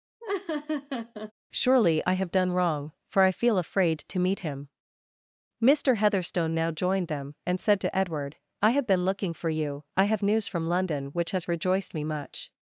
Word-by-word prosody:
"Surely 225 -12 +4
I 180 - +3
have 185 -1 -1
done 185 0 +2
wrong, 160 -5 0 0.2
for 195 - +4
I 190 - +6
feel 230 +3 +1
afraid 170 -2 0
to 185 - 0
meet 185 +2 +1
him." 140 -4 -6 0.9
Mister 265 +1 +5
Heatherstone 185 -6 +1
now 165 0 +1
joined 180 +3 0
them, 145 -2 -5
and 180 0 0
said 205 +1 +2
to - - -2
Edward 155 -7 -2 0.3
"I 215 +2 +6
have 280 +1 +1
been 185 -5 +2
looking 190 -2 -1
for 165 0 -3
you: 150 -2 -3
I 190 - +5
have 215 0 0
news 210 +1 +2
from 170 -3 -3
London 170 -5 0
which 170 +1 -1
has 185 -2 -1
rejoiced 185 +3 0
me 155 -3 -3
much. 150 -2 -5
180 Hz, 175 wpm, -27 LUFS, 160-195 Hz, 0.9 s, I